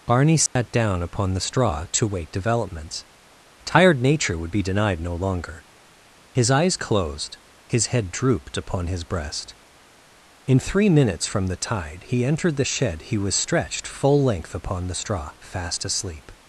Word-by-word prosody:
Barney 140 +7 +5
sat 125 -5 +2
down 105 -7 +1
upon 95 +2 -3
the - - -1
straw 95 - 0
to 120 - +3
wait 90 -6 -7
developments. 100 -6 -3 0.6
Tired 175 -8 +7
nature 140 - +2
would 85 0 -8
be 100 +3 0
denied 100 -2 0
no 85 +1 -6
longer. 90 -1 -5 0.7
His 125 0 +4
eyes 175 +7 +4
closed, 85 -10 -2 0.3
his 120 -3 +2
head 120 -7 -1
drooped 125 +4 -1
upon 90 -3 -5
his 90 -2 -5
breast. 85 -6 -6 0.9
In 130 0 +6
three 200 +9 +2
minutes 135 - +4
from 95 -4 -2
the 90 - -4
tide 90 +1 -6
he 125 -1 0
entered 155 +3 +1
the 135 - +1
shed 80 -8 -1
he 110 - -3
was 100 -2 0
stretched - - 0
full 140 0 +3
length 100 -11 -2
upon 90 -3 -6
the 90 - -6
straw, - - -5
fast - - -5
asleep. 80 -8 -4
100 Hz, 165 wpm, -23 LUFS, 90-130 Hz, 0.9 s, Tired